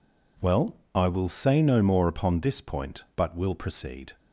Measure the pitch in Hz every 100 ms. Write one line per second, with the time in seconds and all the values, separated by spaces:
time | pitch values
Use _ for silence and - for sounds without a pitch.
0 | _ _ _ _ 92 95 156 - _ 98
1 | 90 90 92 - 135 147 151 120 98 92
2 | 85 - 95 87 139 - - 73 67 -
3 | - - 85 87 95 87 95 - 67 65
4 | 65 - _